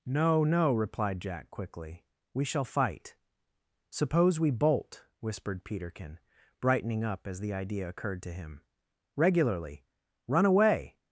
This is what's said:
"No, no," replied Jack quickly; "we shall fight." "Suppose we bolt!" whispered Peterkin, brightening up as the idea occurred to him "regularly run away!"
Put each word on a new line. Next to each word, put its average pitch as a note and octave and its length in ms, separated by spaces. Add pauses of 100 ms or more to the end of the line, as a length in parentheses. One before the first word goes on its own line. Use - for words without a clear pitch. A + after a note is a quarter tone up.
"No, D#3 380
no," D#3 300
replied G#2+ 460
Jack F2+ 320
quickly; E2+ 540 (280)
"we C3+ 100
shall C#3 220
fight." - 500 (760)
"Suppose E3 500
we D#3+ 100
bolt!" C3 540 (160)
whispered G#2 440
Peterkin, F2 540 (420)
brightening A#2 440
up G#2 220
as F#2+ 140
the G#2 140
idea F#2+ 360
occurred F#2 340
to F2 100
him D#2+ 300 (540)
"regularly A#2+ 680 (440)
run E3 180
away!" F#3+ 520 (140)